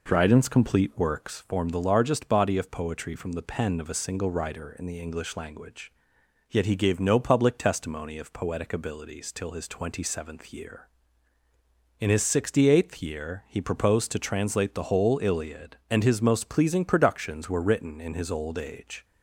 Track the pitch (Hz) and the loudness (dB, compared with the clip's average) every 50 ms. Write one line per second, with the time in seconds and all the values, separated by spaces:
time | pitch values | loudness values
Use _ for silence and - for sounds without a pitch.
0 | _ - 92 87 87 98 117 131 127 - - 127 110 - - 98 95 - - - | _ 2 4 4 6 8 8 6 6 6 4 4 4 4 4 2 2 2 0 -2
1 | 90 80 76 - _ - - - - _ 95 92 85 85 85 87 87 92 98 113 | -2 -2 -2 -4 _ -14 -16 -16 -10 _ -4 -2 -2 -2 -2 -2 0 2 4 4
2 | 120 135 156 - - _ 113 104 101 98 98 95 - _ - - 87 85 82 - | 4 2 0 -4 0 _ 4 4 4 4 2 -2 -2 _ -8 -6 -6 -4 -6 -6
3 | - 82 82 - - 92 85 85 80 - - - 117 104 90 82 78 78 82 - | -8 -10 -10 -8 -8 -8 -8 -8 -8 -6 -4 -2 0 0 0 -2 -4 -6 -6 -6
4 | - - 92 95 98 95 87 85 80 80 78 78 78 71 - - 90 90 87 85 | -4 -4 -4 -2 -2 -2 -2 -2 -4 -4 -6 -10 -12 -14 -14 -10 -10 -10 -8 -8
5 | 85 85 82 85 80 - - - 80 78 78 - - - _ - - - _ _ | -8 -6 -6 -6 -6 -6 -8 -10 -10 -12 -12 -16 -16 -16 _ -18 -20 -20 _ _
6 | _ _ _ _ _ _ _ _ _ _ - 110 92 107 101 92 104 98 90 87 | _ _ _ _ _ _ _ _ _ _ 0 0 2 2 0 2 4 2 2 2
7 | 95 95 104 123 127 - 127 117 120 120 - - - 104 90 - - 87 78 76 | 4 4 4 4 4 4 2 4 4 0 0 2 0 0 0 0 -6 -8 -10 -10
8 | 76 76 78 78 78 - - - 92 85 82 80 82 _ - 85 80 80 76 76 | -10 -10 -12 -12 -14 -14 -10 -8 -6 -6 -4 -6 -6 _ -8 -6 -6 -8 -10 -10
9 | 76 78 76 78 - - - - 90 82 85 82 - - - - 87 85 - - | -14 -16 -16 -14 -14 -14 -12 -10 -10 -8 -8 -10 -10 -12 -10 -8 -8 -8 -6 -6
10 | 85 - - - 80 78 78 76 - - - - - - - - - _ _ _ | -6 -6 -6 -8 -10 -12 -14 -18 -18 -16 -14 -14 -14 -14 -16 -20 -20 _ _ _
11 | _ _ _ _ _ _ _ _ _ _ _ _ _ _ _ _ _ _ _ _ | _ _ _ _ _ _ _ _ _ _ _ _ _ _ _ _ _ _ _ _
12 | 113 101 107 107 - - - 143 120 - - 143 139 139 143 165 185 - - - | 2 2 4 4 2 2 0 0 0 2 2 6 6 8 8 6 4 0 -8 -10
13 | - 78 76 76 73 80 90 98 _ _ - 107 90 - 92 - - 104 104 113 | -10 -8 -8 -8 -8 -8 -8 -10 _ _ -6 -4 -2 -2 -2 2 4 4 4 4
14 | - - - 107 - - 104 98 101 104 - 107 98 98 _ 98 85 - 101 92 | 2 -2 -4 -4 -4 -2 -2 -2 -2 0 0 0 0 0 _ -6 -2 0 2 2
15 | 98 110 131 139 110 101 90 80 78 78 78 78 78 - - _ _ _ 113 110 | 4 2 2 2 2 0 0 0 -2 -6 -10 -14 -16 -18 -20 _ _ _ 0 4
16 | 107 127 120 104 113 117 113 107 - _ - - 151 160 165 185 180 185 - 170 | 4 4 2 4 4 2 2 2 -2 _ 2 2 2 2 2 -2 0 2 4 4
17 | - - - - - - 76 78 85 - 92 87 85 98 110 - - 82 76 78 | 4 4 4 0 -10 -10 -8 -10 -6 -4 -2 0 2 2 2 2 0 -10 -12 -8
18 | 82 82 78 87 87 87 90 78 78 80 80 85 73 - - - - _ - - | -8 -6 -4 -4 -4 -4 -4 -4 -4 -4 -6 -6 -8 -8 -12 -14 -16 _ -16 -16
19 | _ _ _ _ | _ _ _ _